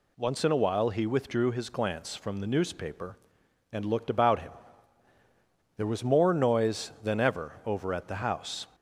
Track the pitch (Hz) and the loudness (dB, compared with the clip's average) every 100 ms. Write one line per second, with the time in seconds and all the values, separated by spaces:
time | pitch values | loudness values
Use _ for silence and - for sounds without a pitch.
0 | _ - 120 139 160 147 98 95 117 104 | _ -4 -4 2 2 4 4 4 2 2
1 | 110 131 - 120 123 120 113 - 107 82 | 0 0 0 2 2 0 -6 -2 -2 -2
2 | - - 107 98 101 139 175 - 82 - | -10 -8 -6 -4 -2 0 0 -4 -10 -8
3 | 92 101 _ _ _ _ _ 107 104 117 | -12 -12 _ _ _ _ _ -6 -2 -2
4 | - 113 117 104 85 - - - _ _ | 0 4 4 4 -2 -16 -20 -20 _ _
5 | _ _ _ _ _ _ _ - 107 110 | _ _ _ _ _ _ _ -6 -4 -2
6 | 123 143 180 170 127 117 113 107 - - | 2 4 4 4 4 4 2 -2 -10 -6
7 | 107 107 127 90 78 - 113 101 95 90 | -4 2 0 0 -10 -8 -4 -4 -2 -4
8 | - 95 117 92 - - - _ | -4 -6 -4 -4 -6 -12 -14 _